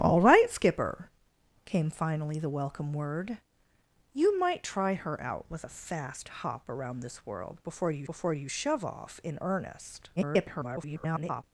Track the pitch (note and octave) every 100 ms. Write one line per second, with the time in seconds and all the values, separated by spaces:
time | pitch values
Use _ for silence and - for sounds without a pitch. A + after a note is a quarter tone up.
0 | E3+ E3 G#3+ G4 A#4 - - - G2+ -
1 | - _ _ _ _ _ - F#3 D#3 -
2 | D#3+ D#3 D3+ D#3 D#3 C#3+ C#3 - D3 D3
3 | D3 D#3 G3 A3+ _ _ _ _ _ _
4 | _ C4+ F#4 G4 F4+ F4 - G3+ F#3+ F#3+
5 | D#3+ D3+ B2 F#2+ - D#3+ - - - E3
6 | C3+ C3+ - - - A#2+ - B2 B2+ B2
7 | A#2+ - - G2 F2+ - - - E3 D3
8 | C#3+ E3 F3 D3+ C#3 - C#4+ D4+ F3+ -
9 | - - F3 D3 F3+ F#3+ - - - -
10 | - E3+ C#3+ D#3+ - - B2 C3+ D3 D3+
11 | D#3+ D#3+ D#3+ A#2+ -